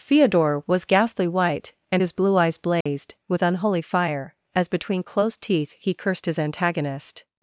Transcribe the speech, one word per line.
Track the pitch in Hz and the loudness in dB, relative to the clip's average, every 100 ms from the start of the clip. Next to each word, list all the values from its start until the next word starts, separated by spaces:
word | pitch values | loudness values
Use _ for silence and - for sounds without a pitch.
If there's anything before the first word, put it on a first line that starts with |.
Theodore | - 294 262 175 156 147 | 2 4 6 4 2 0
was | - 180 | 0 -2
ghastly | - 190 226 - 175 | 2 2 2 0 -2
white | 185 175 147 - _ _ | 0 0 -2 -8 _ _
and | 185 | 0
his | 180 | 0
blue | - 196 190 | 0 2 4
eyes | 165 - | 2 0
blazed | 170 170 147 143 - - _ | -2 -2 -2 -6 -10 -18 _
with | 180 | 0
unholy | 175 180 208 180 | 0 0 0 -2
fire, | - 180 175 143 135 _ _ | -2 -2 -2 -4 -8 _ _
as | 180 180 | -4 -2
between | 175 - 185 | -4 -2 -4
closed | - - 220 - | -2 -2 -2 -2
teeth | - 175 147 - | -2 -2 -2 -6
he | - | -6
cursed | 180 - 185 - | -2 -4 -2 -2
his | 160 | -2
antagonist. | 151 - 175 170 147 139 - - _ _ | -4 -2 -2 -2 -4 -6 -10 -12 _ _